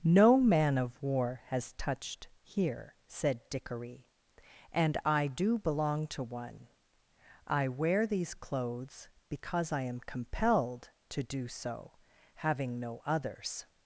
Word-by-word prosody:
"No 200 +9 +10
man 155 - +6
of 125 +1 -2
war 130 -3 0
has 130 -2 -3
touched - - -5
here," - - -3
said 130 -5 -1
Dickory, 125 -1 -8 0.6
"and 160 -2 +3
I 150 -1 +4
do 195 - +1
belong 155 -3 0
to 140 - -5
one. 120 0 -10 0.8
I 140 -2 +2
wear 165 - +2
these 190 -6 -1
clothes 125 0 -6 0.2
because 170 +3 -3
I 145 -3 0
am 125 -1 -5
compelled 125 - 0 0.2
to 145 - -3
do 130 -1 -5
so, - - -8 0.4
having 135 -6 -1
no 120 -1 -7
others. 150 -2 -3
140 Hz, 125 wpm, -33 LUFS, 125-160 Hz, 0.8 s, No